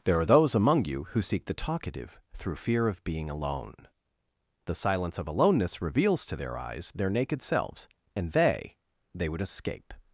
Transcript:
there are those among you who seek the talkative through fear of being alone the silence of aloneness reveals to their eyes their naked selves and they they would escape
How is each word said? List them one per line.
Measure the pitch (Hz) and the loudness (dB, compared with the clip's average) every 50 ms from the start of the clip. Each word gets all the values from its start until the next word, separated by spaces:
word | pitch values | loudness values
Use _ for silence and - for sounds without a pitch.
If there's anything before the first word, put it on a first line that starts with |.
| _ | _
there | 98 87 82 | 4 4 4
are | 82 | 6
those | - 120 151 160 139 - | 8 8 8 8 6 4
among | 110 101 131 160 156 98 | 4 6 6 4 4 2
you | 76 67 67 80 - | 0 -4 -4 -6 -2
who | - 117 | -2 -2
seek | 95 - 107 90 _ | 0 0 -2 -4 _
the | - | -4
talkative | 95 - - - 160 165 - 92 67 67 60 - - - _ _ | -6 -4 -2 -4 -4 -4 -6 -8 -8 -8 -12 -12 -14 -20 _ _
through | - - - 98 76 | -14 -8 -6 -6 -6
fear | - - - 117 117 117 113 | -4 -2 0 0 2 2 0
of | 95 - _ | 0 -2 _
being | 87 80 80 78 76 | -4 -4 -2 -4 -4
alone | 73 76 73 71 71 67 - 107 - - - _ _ _ _ _ _ _ _ _ _ _ _ _ _ _ _ | -4 -4 -2 -2 -2 -4 -6 -10 -14 -18 -20 _ _ _ _ _ _ _ _ _ _ _ _ _ _ _ _
the | - 82 | -4 -4
silence | - - 104 95 92 90 87 - - | 0 0 0 0 2 0 -2 -4 -4
of | 78 76 | -6 -4
aloneness | 76 95 151 202 190 127 92 82 - - | 0 2 4 4 4 4 2 0 -2 -4
reveals | 90 80 71 131 185 208 185 - - | -4 0 0 2 2 2 2 0 -2
to | - 82 | -6 -8
their | 69 69 64 60 62 | -6 -6 -6 -6 -8
eyes | - - 58 65 - - - | -8 -8 -8 -8 -10 -10 -4
their | - 98 95 | -2 -2 0
naked | 98 117 135 - 151 139 | 0 0 0 -2 -4 -6
selves | - - 160 117 - - - - - _ _ _ _ _ _ | -2 -2 -2 -2 -2 -4 -8 -14 -18 _ _ _ _ _ _
and | 101 87 82 | -4 -4 0
they | 80 156 170 143 73 - - - _ _ _ _ _ _ _ _ | 2 4 4 4 2 0 -6 -14 _ _ _ _ _ _ _ _
they | - 90 90 78 | -6 -4 -2 -2
would | 78 82 | -2 -2
escape | 98 - - - - - - 50 _ _ - - _ _ | -4 -4 -6 -6 -6 -6 -8 -8 _ _ -20 -20 _ _